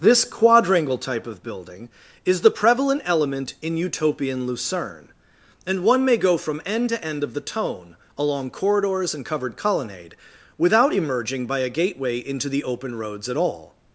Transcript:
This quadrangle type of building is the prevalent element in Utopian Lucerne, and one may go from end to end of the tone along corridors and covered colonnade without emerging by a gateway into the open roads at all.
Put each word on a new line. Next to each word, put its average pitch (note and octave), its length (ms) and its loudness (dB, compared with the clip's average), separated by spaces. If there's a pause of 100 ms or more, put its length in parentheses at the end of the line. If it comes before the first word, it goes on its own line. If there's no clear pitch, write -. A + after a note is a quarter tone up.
This A#3+ 240 6
quadrangle F#3 720 4
type A#2+ 300 -6
of G#2 160 -12
building F#2+ 460 -12 (360)
is F3+ 160 2
the G#3 80 6
prevalent C4 560 2
element C#3 560 0
in E3 160 -2
Utopian C#3+ 680 -2
Lucerne, A#2+ 640 -6 (540)
and F#3 200 -4
one B3+ 200 4
may B3+ 140 4
go F3 220 2
from D3+ 260 -4
end A3+ 240 -2
to A3+ 160 -4
end D3+ 180 -4
of B2 120 -4
the C#3+ 80 -4
tone G#2+ 540 -6 (200)
along C#3+ 320 -2
corridors F#3+ 680 0
and C#3 120 -8
covered C3 320 -4
colonnade G#2+ 580 -4 (400)
without A3 380 4
emerging C3 500 -2
by C3 140 -2
a C3 100 0
gateway C3+ 480 -2
into C#3 320 -4
the C#3 160 -2
open B2 300 -4
roads G#2+ 340 -8
at B2+ 80 -2
all. F#2 400 -4 (180)